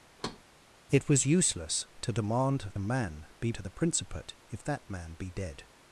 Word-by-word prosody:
It 140 +2 +5
was 140 -3 +7
useless 110 - +4
to - - -2
demand 120 0 0
a 100 - -3
man 95 -11 -2
be 115 - 0
to - - -9
the 100 - -9
principate 165 - -1
if - - -11
that 145 -6 -5
man 85 -4 -9
be 95 +2 -9
dead. 90 -6 -9
105 Hz, 160 wpm, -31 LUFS, 90-135 Hz, -, was